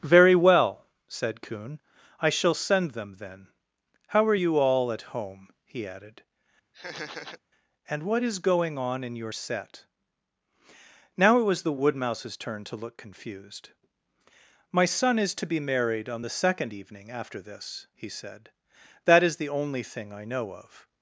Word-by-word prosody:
"Very 180 +1 +9
well," 180 - +5 0.2
said - - -6
Coon, 115 +7 -11 0.4
"I 160 - +3
shall 170 +1 +2
send 185 0 +1
them, 105 -5 -11
then. 95 -1 -16 0.6
How 215 +1 +3
are 215 -1 +3
you 175 -6 +1
all 130 -4 +2
at 110 - -12
home?" 95 -1 -10 0.2
he 120 -5 -9
added, 100 +3 -16 1.7
"and 150 +1 -5
what 225 +6 -1
is 230 -6 -2
going 170 -5 0
on 130 0 -4
in 120 -1 -8
your 110 -1 -9
set?" - - -8 1.3
Now 215 +6 +7
it - - +2
was 190 -5 0
the 160 -4 -2
woodmouse's 135 -4 -2
turn 105 -3 -9
to 115 - -10
look 115 +1 -12
confused. 100 -1 -15 1.0
"My 180 0 +4
son 250 +5 +2
is 200 -4 0
to 195 - -6
be 165 -1 -2
married 120 -6 -2
on 120 -1 -7
the 115 - -8
second 185 -11 -1
evening 100 +1 -16
after 120 -2 -10
this," - - -12
he - - -13
said. - - -13 0.5
"That 170 0 +8
is 170 -3 +2
the 155 -3 -6
only 145 -3 -4
thing 105 -4 -12
I 105 +1 -13
know 115 -2 -6
of." - - -21
130 Hz, 160 wpm, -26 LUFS, 110-175 Hz, 1.7 s, Very